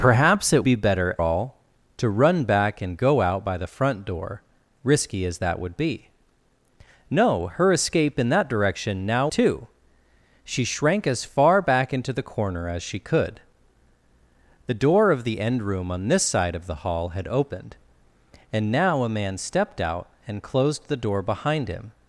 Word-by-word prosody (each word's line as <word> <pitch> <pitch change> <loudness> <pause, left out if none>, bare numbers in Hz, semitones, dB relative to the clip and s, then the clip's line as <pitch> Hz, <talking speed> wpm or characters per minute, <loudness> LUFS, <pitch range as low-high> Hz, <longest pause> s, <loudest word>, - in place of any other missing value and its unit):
Perhaps 150 - +6
it 150 -3 +4
be 130 -2 +5
better 95 -6 0
all 85 +10 -1 0.4
to 125 - +1
run 150 - +4
back 105 -2 +1
and 90 -3 -7
go 135 - +4
out 95 +2 0
by 95 -2 -3
the 90 0 -7
front 130 +2 -2
door, 95 -6 -9 0.4
risky 125 -8 +1
as 90 -2 -4
that 85 -2 -2
would 90 0 -9
be. 155 -4 -4 1.0
No, 85 - +2
her 180 - +3
escape 155 -4 +2
in 125 - +2
that 140 - +3
direction 100 -3 -2
now 125 +7 +1
too! 185 - +1 0.8
She 125 - -2
shrank 155 - +1
as 130 -6 -1
far 175 +8 +5
back 130 -5 +2
into 130 0 -3
the 135 +1 -4
corner 90 -6 -5
as 85 +1 -6
she - - -7
could. - - -2 1.2
The - - -2
door 175 - +5
of 130 -7 0
the 110 -4 -3
end 115 +4 -1
room 95 -3 -4
on 90 +4 -5
this 190 +1 +4
side 90 0 +1
of 85 0 -9
the 85 -5 -9
hall 85 0 -3
had 90 0 -8
opened, 130 -5 -4 0.8
and 110 0 -1
now 160 -1 +2
a 120 - -1
man 100 -3 -4
stepped - - -2
out - - -4 0.2
and 105 -1 -8
closed 140 +3 -1
the 145 - -2
door 100 -5 -2
behind 145 +6 -2
him. 110 -1 -10
115 Hz, 175 wpm, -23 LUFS, 95-140 Hz, 1.2 s, Perhaps